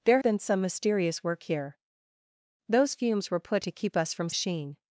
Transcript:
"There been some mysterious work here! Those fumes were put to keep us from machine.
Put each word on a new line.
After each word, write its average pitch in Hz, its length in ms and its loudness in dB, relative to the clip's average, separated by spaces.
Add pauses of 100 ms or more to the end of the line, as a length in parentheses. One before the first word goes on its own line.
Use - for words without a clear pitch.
"There 247 180 6
been 220 200 2
some 190 220 0
mysterious 185 600 0
work 170 200 -4
here! 143 340 -6 (880)
Those 254 280 2
fumes 220 340 0
were 175 100 0
put 196 260 -2
to 175 120 -6
keep - 260 -4
us 160 160 -2
from 170 160 -4
machine. 151 480 -6 (200)